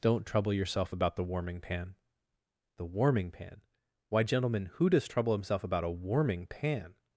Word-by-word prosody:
"Don't 115 0 +3
trouble 105 -1 +1
yourself 95 -1 -1
about 90 -1 0
the 90 - 0
warming 90 -1 -5
pan." 90 +2 -6 0.8
The 85 - -7
warming 100 -1 +2
pan! - - -16 0.4
Why, 110 +1 +4
gentlemen, 115 -4 +1
who 170 - +2
does 185 - +4
trouble 115 -2 +1
himself 100 -1 -2
about 90 -2 -1
a 85 - -1
warming 95 - 0
pan? 120 - -4
95 Hz, 170 wpm, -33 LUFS, 90-115 Hz, 0.8 s, Why